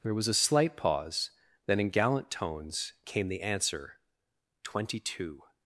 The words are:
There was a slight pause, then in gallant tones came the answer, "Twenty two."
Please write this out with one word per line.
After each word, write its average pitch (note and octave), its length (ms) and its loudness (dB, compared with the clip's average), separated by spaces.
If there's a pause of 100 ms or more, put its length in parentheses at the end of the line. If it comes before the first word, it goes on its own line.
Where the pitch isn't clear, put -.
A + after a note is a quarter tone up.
There A2+ 100 0
was G#2+ 140 0
a A2+ 60 2
slight D3+ 420 4
pause, D#2 560 0 (360)
then G2+ 120 4
in G2+ 100 2
gallant B2 420 2
tones D#2 640 -6 (120)
came G2+ 220 -2
the F#2+ 140 -4
answer, F#2+ 580 -4 (640)
"Twenty G#2+ 360 -4
two." D#2 440 -8 (220)